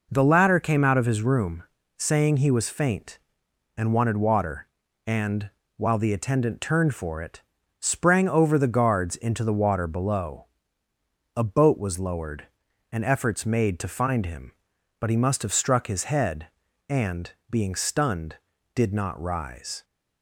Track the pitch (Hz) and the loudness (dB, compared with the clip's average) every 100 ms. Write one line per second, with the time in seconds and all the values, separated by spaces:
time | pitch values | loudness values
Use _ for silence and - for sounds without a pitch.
0 | _ 135 135 170 190 180 - 147 139 131 | _ 2 4 6 6 4 2 2 4 4
1 | 120 107 113 131 92 82 - _ _ - | 2 0 2 0 0 -6 -14 _ _ -8
2 | - 151 151 147 143 120 - - 143 92 | -2 2 2 2 4 2 0 -2 -2 -2
3 | - - _ _ _ _ _ - 113 113 | -8 -20 _ _ _ _ _ -4 0 2
4 | 120 104 107 107 87 67 - _ _ _ | 2 2 2 2 0 -8 -14 _ _ _
5 | - 113 104 104 101 _ _ - 110 113 | -4 -2 -2 -4 -6 _ _ -4 -2 0
6 | 110 101 - 135 117 - - 160 160 - | 0 -2 -2 -2 -2 -4 -2 2 2 0
7 | 87 80 82 - _ _ _ _ - - | -8 -8 -10 -14 _ _ _ _ -6 0
8 | 175 185 190 156 160 151 135 123 117 98 | 4 4 4 2 4 4 2 4 2 2
9 | 87 - 113 110 110 104 104 95 85 87 | -2 -4 -4 -2 0 2 2 2 -2 -2
10 | 95 104 82 69 - _ _ _ _ _ | -2 -2 -4 -12 -20 _ _ _ _ _
11 | _ _ _ - 113 147 151 - 101 90 | _ _ _ -4 0 4 4 4 -4 -4
12 | 92 87 78 73 - _ _ _ _ 113 | -4 -4 -6 -10 -14 _ _ _ _ -4
13 | 110 135 123 98 113 113 110 85 92 - | -2 0 0 -2 -2 0 0 -2 -8 -4
14 | 127 127 87 78 62 _ _ _ _ _ | -2 0 -2 -8 -16 _ _ _ _ _
15 | 113 113 127 139 104 - - 123 - 92 | -2 0 0 0 -2 -4 2 0 0 -6
16 | - 147 104 76 - _ _ _ - 139 | -2 -2 -2 -4 -14 _ _ _ -6 -2
17 | 101 87 85 - _ 117 98 90 - - | -2 -4 -10 -16 _ -2 -2 -4 -4 -2
18 | 147 87 80 - _ _ _ - 113 104 | -2 -2 -6 -14 _ _ _ -2 0 0
19 | 98 57 87 85 69 62 - - _ _ | -4 -6 -6 -6 -6 -12 -14 -14 _ _
20 | _ _ | _ _